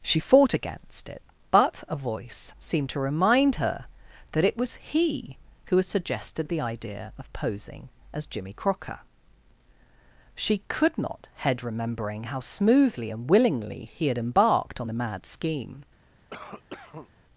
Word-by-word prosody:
She 160 - +2
fought 270 - +6
against - - -2
it, - - -14 0.3
but - - +4
a - - -5
voice 120 -4 +3
seemed 145 -5 -1
to 140 - -4
remind 190 - +3
her - - -3 0.5
that 155 +3 +2
it 200 - +1
was 245 +1 -2
he 315 0 -2 0.3
who 180 - 0
had 185 0 +4
suggested 160 - -1
the 165 0 -3
idea 115 -4 -7
of - - -15
posing 105 +6 -4 0.2
as 150 +1 -2
Jimmy 100 -6 -9
Crocker. 195 - -4 1.4
She 210 -2 -1
could 320 +1 +1
not - - -7
head 130 -3 -2
remembering 115 -2 -6
how 130 +3 -6
smoothly 215 - +4
and 115 +4 -9
willingly 130 - +2
he 160 - -2
had 125 -3 -1
embarked 125 - +2
on 120 - -6
the 110 - -7
mad 115 -2 -5
scheme. 140 +1 -2
140 Hz, 140 wpm, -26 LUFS, -, 1.4 s, fought